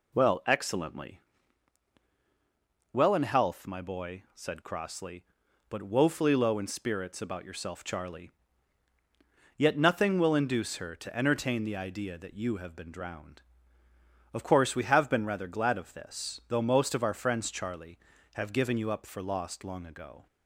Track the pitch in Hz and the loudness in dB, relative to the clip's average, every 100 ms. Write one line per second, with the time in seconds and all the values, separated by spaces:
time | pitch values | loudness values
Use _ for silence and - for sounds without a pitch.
0 | _ 127 127 92 - 135 - 98 80 73 | _ 4 4 4 2 0 0 -6 -6 -10
1 | 69 - _ _ _ _ _ _ _ _ | -14 -16 _ _ _ _ _ _ _ _
2 | _ _ _ _ _ _ _ _ _ 117 | _ _ _ _ _ _ _ _ _ 4
3 | 165 196 127 135 98 - - 92 90 90 | 4 4 4 4 2 -2 -10 -10 -6 -6
4 | 87 92 _ - - 82 - 87 80 - | -6 -10 _ -12 -10 -8 -8 -8 -8 -10
5 | 92 87 _ _ _ _ _ 107 98 113 | -12 -14 _ _ _ _ _ -10 0 4
6 | 160 - 156 135 117 107 101 - 123 101 | 4 4 2 4 4 2 -4 -6 -4 -4
7 | 92 - 85 90 92 92 98 87 - 92 | -6 -10 -8 -8 -10 -10 -10 -10 -6 -6
8 | 90 82 92 _ _ _ _ _ _ _ | -6 -10 -16 _ _ _ _ _ _ _
9 | _ _ _ _ _ - 147 151 160 175 | _ _ _ _ _ 2 2 6 4 6
10 | 202 185 165 151 139 123 104 - 87 82 | 2 6 4 4 2 0 -2 -6 -10 -10
11 | - 113 139 143 131 120 107 101 95 95 | -8 0 2 2 0 -2 -2 -4 -6 -6
12 | 98 85 92 98 120 101 90 82 85 85 | -6 -8 -12 -4 -4 -4 -8 -12 -14 -10
13 | 87 82 76 80 _ _ _ _ _ _ | -10 -10 -16 -20 _ _ _ _ _ _
14 | _ _ _ 117 - 151 127 127 107 143 | _ _ _ -8 4 6 6 0 4 4
15 | 147 123 107 101 92 104 117 104 82 - | 4 0 0 -4 -6 0 0 0 -6 -16
16 | - - - - _ 120 117 131 135 127 | -14 -10 -10 -12 _ 0 4 4 4 0
17 | 113 104 127 117 110 - 92 87 82 85 | 0 0 0 0 -4 -6 -8 -8 -14 -20
18 | _ _ _ - 107 113 123 120 110 104 | _ _ _ -8 -2 0 0 0 0 -4
19 | - - 95 95 87 - 98 92 85 78 | -6 -10 -4 -4 -4 -10 -10 -10 -12 -14
20 | 73 55 _ _ | -16 -16 _ _